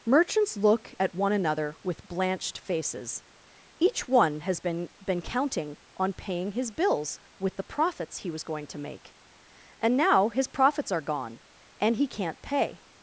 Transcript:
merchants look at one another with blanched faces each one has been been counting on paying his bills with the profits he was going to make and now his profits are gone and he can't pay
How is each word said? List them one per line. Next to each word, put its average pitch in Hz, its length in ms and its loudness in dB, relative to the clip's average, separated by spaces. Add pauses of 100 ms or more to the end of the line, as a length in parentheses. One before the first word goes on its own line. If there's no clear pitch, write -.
merchants 349 520 4
look 208 400 2
at 190 160 0
one 196 200 0
another 156 500 0
with - 240 -6
blanched 185 500 -2
faces 151 640 -6 (580)
each - 280 2
one 170 340 4
has 175 200 -2
been 170 260 -2 (180)
been 180 160 0
counting 202 540 -4 (220)
on 190 160 0
paying 185 400 -4
his 233 180 -4
bills 247 480 -2 (180)
with 185 200 -2
the - 80 -6
profits - 540 -2
he 185 120 -6
was 156 140 -8
going 151 220 -6
to - 120 -12
make 143 340 -10 (680)
and 247 160 4
now 262 320 6
his 254 180 0
profits - 460 2
are 165 80 0
gone 135 400 -4 (400)
and 220 160 2
he 262 100 2
can't 180 340 -6
pay 220 440 -2 (180)